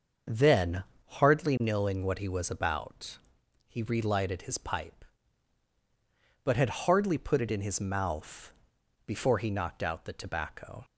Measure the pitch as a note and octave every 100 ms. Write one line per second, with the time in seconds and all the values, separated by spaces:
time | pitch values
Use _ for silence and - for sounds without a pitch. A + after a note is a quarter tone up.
0 | _ _ - A2+ D3 A#2 F2 F2 - _
1 | _ - C#3 D#3 D#3+ B2+ A2+ G#2 G2+ F#2+
2 | F#2+ F2+ G2 F2+ F2 F#2 F2 D2 A1+ -
3 | - - _ _ _ _ _ B2 A2 A#2
4 | G#2 G2+ F#2+ A2 - - - F2 D#2+ _
5 | - _ _ _ _ _ _ _ _ _
6 | _ _ _ _ - A#2+ B2 - - F#3
7 | G3+ D3 - C#3+ A#2 G#2+ G2+ - G2 G2
8 | F#2+ D#2 - - - _ _ _ _ _
9 | - G#2+ C#3 G#2+ G#2+ G2+ E2+ - F2+ D#2+
10 | - - E2+ D#2+ D#2+ - - - -